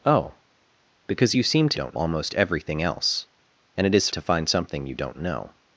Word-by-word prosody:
"Oh, - - +3 0.7
because 120 -3 +2
you 125 - +4
seem 155 +4 +4
to - - 0
don't - - -5
almost 80 -2 -2
everything 75 +2 0
else, 85 -3 0 0.5
and 95 +1 +2
it 100 - +3
is 100 - +5
to - - -4
find 80 -3 0
something 70 -1 0
you 65 - -9
don't 65 - -7
know." 85 -5 -6
85 Hz, 185 wpm, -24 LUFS, 75-105 Hz, 0.7 s, is